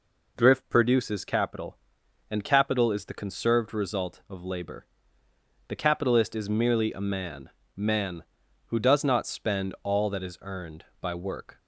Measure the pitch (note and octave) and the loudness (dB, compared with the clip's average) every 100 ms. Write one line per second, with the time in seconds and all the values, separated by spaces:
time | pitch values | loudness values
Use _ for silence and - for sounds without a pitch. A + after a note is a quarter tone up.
0 | _ _ _ - A#2+ C3+ _ A#2 A#2 B2+ | _ _ _ 4 6 6 _ 2 4 2
1 | - G#2 - A2+ G2+ - E2+ - _ _ | 0 -6 -2 -2 -2 -4 -10 -10 _ _
2 | _ _ _ G#2+ - C#3 C3+ B2+ A#2+ G#2 | _ _ _ -6 2 2 4 2 2 0
3 | - - G2+ - A#2 A#2+ G#2+ A2 F#2+ G2 | -6 -8 -8 -2 0 0 0 -4 -4 -4
4 | F#2 - _ F#2+ F2+ F2+ F2 A#1+ _ _ | -4 -8 _ -12 -6 -6 -8 -12 _ _
5 | _ _ _ _ _ _ - G#2 D3+ D3+ | _ _ _ _ _ _ -10 0 2 2
6 | C3+ A#2+ A2 A2 G2+ G#2+ A#2+ A#2 A2 - | 4 4 4 -2 -2 2 2 2 0 -2
7 | G2+ G2 F2+ C#2+ C2+ _ _ - G#2 G#2+ | -4 -4 -6 -10 -16 _ _ -4 0 0
8 | G2 E2+ - _ _ _ _ A2+ A#2+ C#3+ | -2 -6 -12 _ _ _ _ 0 2 2
9 | C#3 A#2+ - - A2 G2 F#2+ - G2+ G2+ | 2 0 -2 -6 -2 -2 -2 -6 -2 0
10 | G#2+ G2 F2+ - G2 F#2+ E2+ D#2 - _ | 0 -2 -6 -10 -10 -8 -10 -14 -18 _
11 | F2+ F2 F#2+ D2 - - | -6 -4 -6 -6 -10 -20